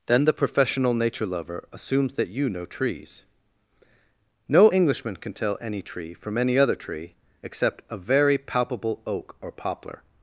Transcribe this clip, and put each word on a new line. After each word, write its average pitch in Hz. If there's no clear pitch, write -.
Then 123
the 151
professional 127
nature 117
lover 87
assumes 135
that 104
you 127
know 90
trees. 85
No 180
Englishman 143
can 104
tell 104
any 104
tree 85
from 107
any 127
other 127
tree, 82
except -
a 113
very 135
palpable 120
oak 101
or 87
poplar. -